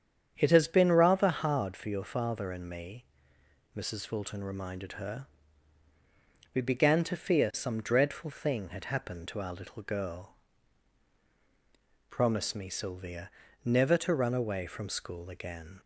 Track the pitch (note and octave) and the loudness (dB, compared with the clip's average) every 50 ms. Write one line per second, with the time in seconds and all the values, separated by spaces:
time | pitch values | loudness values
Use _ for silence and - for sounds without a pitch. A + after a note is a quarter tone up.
0 | _ _ _ _ _ _ _ - D#3 C3+ E3+ E3 D#3+ - - F#3 F3+ F3+ E3+ E3 | _ _ _ _ _ _ _ 0 4 8 8 8 6 6 6 6 6 8 8 8
1 | E3 F3 F#3+ F#3+ G3+ F#3 D3 - - D3+ D3 C3+ G2+ F#2+ F#2+ - - G#2+ G2+ G2 | 8 8 6 4 4 2 2 0 0 0 2 0 0 -2 -4 -6 -6 -4 -4 -4
2 | F#2+ - - B2+ A#2 A#2 A#2 G#2+ G#2 F#2 F#2 F2+ F2+ F2 F2 F2 E2+ F2+ G#2+ B2 | -4 -4 -4 -2 -2 -2 -2 -2 -4 -4 -4 -6 -8 -8 -8 -8 -8 -10 -12 -14
3 | _ _ _ _ _ _ _ _ _ _ _ _ _ _ _ G#2+ G2 - - G2+ | _ _ _ _ _ _ _ _ _ _ _ _ _ _ _ -8 -8 -6 -8 -8
4 | - - A#2 G#2+ G2+ - - G2+ G2 G2 G2 G2 F#2+ F#2 F#2 F#2 G2 F2+ - - | -8 -6 -4 -4 -4 -6 -6 -6 -6 -6 -6 -6 -6 -6 -6 -8 -8 -10 -8 -8
5 | G2 G2 G#2+ B2+ C3+ _ _ _ _ _ _ _ _ _ _ _ _ _ _ _ | -6 -6 -6 -8 -12 _ _ _ _ _ _ _ _ _ _ _ _ _ _ _
6 | _ _ _ _ _ _ _ _ - _ _ C3 B2 B2+ B2+ - D3 D3 D3+ E3+ | _ _ _ _ _ _ _ _ -20 _ _ -2 0 0 2 4 6 6 6 4
7 | E3+ - F3+ - - - F3+ D3+ A#2+ G#2 - - - C3 A2+ A2 G#2+ - A#2 B2+ | 2 -2 -4 -8 0 2 4 4 4 2 0 -4 -4 -4 -4 -4 -2 2 4 4
8 | C#3+ C#3+ - - - D3+ - - - D3+ C3+ A2 G2 D#2 F2 F#2+ - - C#3 C3 | 4 4 0 -10 -10 -12 -12 -4 -2 -2 -2 -2 -6 -8 -10 -10 -6 -4 -6 -4
9 | - - F2+ E2+ E2+ - - G#2+ F#2+ F#2 F2+ F2+ G2 - - A2+ G2+ - G#2 G2+ | -4 -6 -10 -10 -10 -10 -8 -6 -6 -6 -8 -8 -10 -12 -12 -14 -6 -4 -2 -2
10 | G2 F2+ E2+ F2 F#2 - _ _ _ _ _ _ _ _ _ _ _ _ _ _ | -2 -4 -6 -10 -14 -18 _ _ _ _ _ _ _ _ _ _ _ _ _ _
11 | _ _ _ _ _ _ _ _ _ _ _ _ _ _ _ _ _ _ _ _ | _ _ _ _ _ _ _ _ _ _ _ _ _ _ _ _ _ _ _ _
12 | _ _ - - B2+ A#2 A2+ G#2 - - - G#2+ F#2+ F#2 - - - G2 F2+ F2+ | _ _ 0 2 2 2 2 0 -2 -4 -6 -8 -10 -8 -8 -8 -8 -8 -8 -8
13 | F#2 F2 F2 E2+ F2+ - _ - - - _ _ _ A#2+ A#2+ B2+ C3 C#3 E3+ E3 | -10 -10 -8 -10 -12 -12 _ -20 -20 -20 _ _ _ 2 4 4 4 4 2 2
14 | - - E3+ C3+ B2+ A#2+ B2 B2+ A#2+ G#2+ G2+ F#2+ F2+ E2+ - - G#2+ F#2+ - - | 2 0 0 2 0 0 0 -2 -2 -2 -2 -4 -4 -6 -8 -8 -8 -8 -8 -8
15 | _ - F2+ F2 E2+ F2+ F2+ - - F#2 E2+ E2+ D#2+ D#2+ F#2+ F#2 _ | _ -10 -10 -10 -10 -12 -12 -10 -10 -10 -10 -10 -12 -14 -18 -18 _